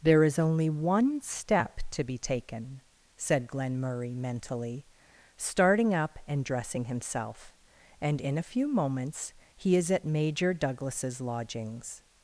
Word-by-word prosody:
There 160 -1 +9
is 155 0 +4
only 160 0 +4
one 200 - +3
step - - 0
to 150 - -1
be 130 -1 -6
taken," 125 0 -5 0.4
said 140 -7 +1
Glenmurray 130 -2 -4
mentally, 125 +1 -6 0.5
starting 200 +3 +5
up 155 -3 0
and 145 -2 -1
dressing 125 -1 -3
himself; 120 -1 -6 0.5
and 150 -1 0
in 140 +3 -2
a 165 - -1
few 260 +8 -1
moments 140 - -1 0.2
he 185 -2 +3
is 180 +1 +3
at 185 - +2
Major 155 +4 +2
Douglas's 130 -4 -3
lodgings. 115 -1 -7
140 Hz, 130 wpm, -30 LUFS, 125-160 Hz, 0.5 s, There